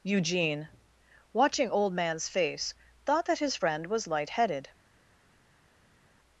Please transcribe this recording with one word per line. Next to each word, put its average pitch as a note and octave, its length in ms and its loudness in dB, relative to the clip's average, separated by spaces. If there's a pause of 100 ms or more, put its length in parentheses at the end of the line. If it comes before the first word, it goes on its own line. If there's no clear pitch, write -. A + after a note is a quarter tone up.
Eugene, E3 640 0 (640)
watching C4+ 380 2
old G3 240 2
man's E3 340 -2
face, D3+ 460 -2 (320)
thought D#4 220 2
that E4+ 140 0
his C#4+ 180 -2
friend D#3+ 320 0
was A3 200 -2
light D3+ 220 -2
headed. E3+ 400 -2 (1700)